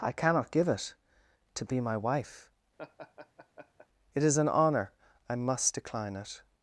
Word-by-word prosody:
"I - - 0
cannot 165 -1 +2
give 165 +3 +3
it." 105 -11 -2 0.6
"To - - -5
be 130 -1 -2
my 115 -3 -2
wife!" 120 +2 -3 1.7
"It 140 - 0
is 155 -1 +6
an 150 0 +4
honour; 155 -11 +3 0.4
I 120 - -2
must 125 +1 +2
decline 105 -4 -7
it." 100 +2 -11
130 Hz, 145 wpm, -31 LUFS, 110-155 Hz, 1.7 s, is